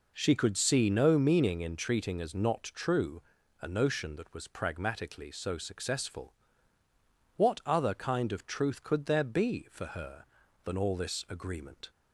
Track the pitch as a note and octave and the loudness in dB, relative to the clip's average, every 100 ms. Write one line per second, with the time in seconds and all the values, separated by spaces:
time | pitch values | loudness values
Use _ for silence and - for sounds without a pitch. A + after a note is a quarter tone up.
0 | _ - - B2+ A#2 G2 - C#3 A2 G2+ | _ -2 2 4 4 2 2 4 4 6
1 | D3 D#3+ C#3 F3 A#2 E2+ E2+ E2 - A#2+ | 6 6 6 6 4 0 -4 -6 -2 -2
2 | G2 F2 E2 G2 A2 A2 - - - F3 | 0 -4 -4 0 0 0 -8 -6 0 0
3 | E2+ E2 _ _ _ _ D2+ F#2+ C#3 - | 0 -6 _ _ _ _ -6 0 0 0
4 | E2 D2+ E2+ E2 - - F#2+ D#2 G#2 A2+ | -8 -10 -12 -14 -14 -4 -4 -2 -4 -4
5 | F2 - D2 - G2 E2+ - - - C3 | -10 -10 -14 -8 -6 -6 -8 -10 -4 -4
6 | - - B1+ _ _ _ _ _ _ _ | -6 -10 -14 _ _ _ _ _ _ _
7 | _ _ _ - A3 G#3+ - E3 B2 G2 | _ _ _ 2 2 2 0 2 2 0
8 | - B2 A#2+ G2 - - C#3 - - D3+ | -2 0 0 -2 -6 0 0 0 0 0
9 | C#3+ D3+ C3+ A#2 A#3+ D#3 - - F2+ - | 2 0 2 2 0 -2 -8 -10 -8 -6
10 | C#2 C#2+ - _ _ _ - F#2 G2+ F#2 | -8 -12 -20 _ _ _ -4 0 0 0
11 | E2+ - - E2+ F#2 E2+ C#2 B1+ - _ | -4 -6 -8 -8 -6 -8 -10 -16 -20 _
12 | _ | _